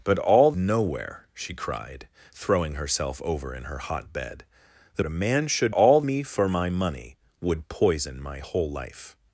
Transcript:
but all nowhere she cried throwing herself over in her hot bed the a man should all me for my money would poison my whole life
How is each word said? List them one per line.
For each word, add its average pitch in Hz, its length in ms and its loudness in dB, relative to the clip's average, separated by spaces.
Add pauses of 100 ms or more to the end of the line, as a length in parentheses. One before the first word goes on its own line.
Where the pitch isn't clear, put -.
but 98 160 2
all 123 360 8
nowhere 92 760 -2
she - 220 -12
cried 64 520 -8 (260)
throwing 85 420 0
herself 69 480 -4
over 67 320 -4
in 64 100 -12
her 71 140 -10
hot - 340 -8
bed 65 320 -8 (500)
the - 100 -2
a 78 60 -4
man 117 360 0
should 117 280 0
all 113 320 6
me 139 220 -2
for 101 260 0
my 90 200 0
money 82 480 -4 (240)
would 82 280 -2
poison 73 520 0
my 69 180 -10
whole 76 320 -2
life - 460 -12 (160)